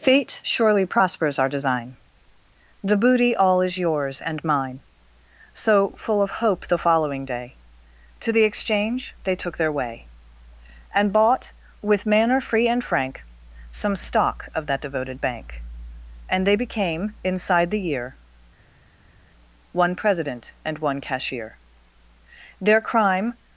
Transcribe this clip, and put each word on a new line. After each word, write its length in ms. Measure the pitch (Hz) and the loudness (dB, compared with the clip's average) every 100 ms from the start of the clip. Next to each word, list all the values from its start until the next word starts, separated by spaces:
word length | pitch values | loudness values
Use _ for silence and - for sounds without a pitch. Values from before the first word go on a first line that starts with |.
Fate 400 | - 269 - - | 4 4 2 -8
surely 420 | - - 226 208 | -6 2 4 4
prospers 540 | 190 233 185 - 151 139 | 2 2 2 2 -2 2
our 100 | 135 | 0
design 480 | 139 135 127 120 127 _ _ _ - _ _ _ _ | 0 -2 -2 -6 -16 _ _ _ -20 _ _ _ _
The 140 | 190 208 | 0 2
booty 380 | 240 247 240 | 4 4 2
all 260 | - 190 185 | 2 4 4
is 160 | 185 180 | 2 0
yours 420 | 175 151 139 135 | 0 0 -2 -4
and 240 | 165 156 | -6 -4
mine." 380 | 165 143 131 131 _ _ _ _ _ _ - | -2 -2 -2 -10 _ _ _ _ _ _ -6
So, 380 | - - 208 196 | 0 2 4 2
full 320 | - - 208 | -4 -2 0
of 180 | 196 - | 0 0
hope, 240 | 226 185 | 0 0
the 140 | - 175 | -2 0
following 440 | 170 165 151 135 | 2 2 2 -4
day 360 | 135 123 123 - - - - - - - | -6 -8 -8 -18 -20 -20 -20 -20 -20 -8
To 100 | 233 | 0
the 120 | 220 | 2
exchange 720 | 214 214 - 208 214 247 - - | 2 2 0 0 0 -4 -8 -8
they 100 | 190 | -4
took 220 | 185 180 - | -4 -4 -2
their 140 | 156 | -2
way 360 | 147 120 113 - - - - - - - - - | 0 -4 -8 -18 -20 -20 -20 -20 -20 -20 -20 -4
And 220 | 196 208 | 0 2
bought, 400 | 214 220 262 - - - - | 4 4 2 -2 -18 -20 -8
with 240 | 208 202 214 | 0 0 4
manner 340 | 214 226 262 | 2 4 0
free 260 | - 226 233 | 2 0 2
and 160 | 240 | 0
frank, 440 | - 156 131 - - - - - - | 0 -2 -2 -8 -20 -20 -20 -20 -6
Some 260 | - 104 98 | -2 0 2
stock 500 | - 190 147 - - | 2 2 2 -2 -8
of 120 | 160 151 | -8 -4
that 160 | 139 | -4
devoted 360 | 143 139 131 127 | -4 -6 -6 -4
bank; 460 | 135 120 - - - - - - - - - | -4 -4 -12 -12 -12 -12 -14 -16 -18 -20 -4
And 180 | 190 190 | 0 2
they 80 | |
became, 600 | 208 240 220 185 160 208 - | 2 0 -2 -2 -2 -6 -4
inside 460 | 190 185 - 175 175 | -4 -2 2 2 2
the 100 | 208 | 0
year, 340 | 180 135 123 - _ - - _ _ _ _ _ _ _ _ _ _ _ _ | -2 -4 -6 -12 _ -20 -20 _ _ _ _ _ _ _ _ _ _ _ _
One 240 | 175 175 175 | 0 0 2
President 580 | 214 175 147 123 - - | 0 0 -2 -8 -12 -10
and 140 | 160 151 | -8 -4
one 220 | 151 139 | -2 -4
Cashier. 580 | - 131 - 127 110 - _ _ _ _ _ _ _ - - _ | -4 -4 -4 -6 -10 -16 _ _ _ _ _ _ _ -20 -20 _
Their 220 | 190 220 | 2 2
crime 520 | 220 233 202 185 220 - _ | 2 2 2 2 -2 -8 _